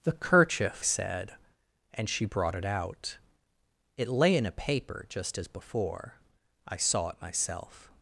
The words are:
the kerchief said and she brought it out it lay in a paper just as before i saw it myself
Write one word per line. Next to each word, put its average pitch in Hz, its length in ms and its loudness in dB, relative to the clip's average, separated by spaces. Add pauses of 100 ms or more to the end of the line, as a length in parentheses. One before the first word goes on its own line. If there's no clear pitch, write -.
the 165 100 2
kerchief - 680 4
said 92 520 -2 (600)
and 107 160 -4
she - 160 0
brought 92 300 0
it 90 100 -4
out 98 540 -4 (760)
it 120 120 -2
lay 156 280 4
in 117 100 4
a 87 60 -2
paper - 560 -4
just - 280 -6
as 87 120 -4
before - 720 -6 (460)
i 92 100 -6
saw 87 320 0
it - 120 -10
myself - 720 -6 (100)